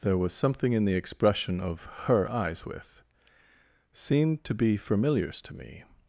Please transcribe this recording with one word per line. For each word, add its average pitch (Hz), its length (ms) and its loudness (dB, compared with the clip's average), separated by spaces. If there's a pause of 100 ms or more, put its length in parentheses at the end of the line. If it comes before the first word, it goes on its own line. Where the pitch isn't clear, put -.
There 95 160 2
was 90 160 2
something 131 400 0
in 110 120 4
the 98 100 2
expression 92 640 0
of 87 260 -6 (200)
her 110 240 4
eyes 92 340 -2
with - 380 -14 (920)
seemed 151 540 0
to - 80 -4
be 107 240 2
familiars 110 640 0
to - 120 -16
me. 67 300 -16 (240)